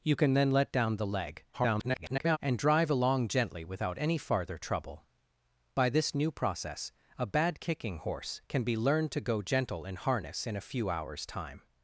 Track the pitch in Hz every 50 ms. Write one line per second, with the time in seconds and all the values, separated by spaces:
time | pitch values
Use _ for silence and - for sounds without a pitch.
0 | _ 156 147 - 147 139 131 139 139 139 135 135 139 - - 131 117 110 110 98
1 | 107 98 101 98 90 80 85 - - _ _ - - 117 110 107 - 127 131 -
2 | 87 - 135 135 - 165 160 - - 139 123 107 - 151 151 160 165 143 147 127
3 | 123 127 135 131 120 104 - 131 120 92 - 85 82 85 95 92 110 92 90 -
4 | 151 156 170 156 - - 123 98 87 - 87 78 - - 101 87 - - 71 -
5 | _ _ _ _ _ _ _ _ _ _ _ _ _ _ _ 135 127 127 120 151
6 | 151 - - 143 147 160 - - 139 104 90 - - - - - - - _ _
7 | _ _ - - 127 101 - 151 160 175 156 - - - 160 _ - 110 90 78
8 | - 107 85 - - - - - _ _ - 139 113 120 117 110 113 135 151 156
9 | 156 151 - 143 104 - 113 107 98 - 135 131 131 - 104 82 76 95 92 -
10 | - 135 127 110 76 73 - - - 123 104 101 - - - 127 110 95 87 82
11 | 78 67 76 - - - - 95 82 71 - - _ _ _ _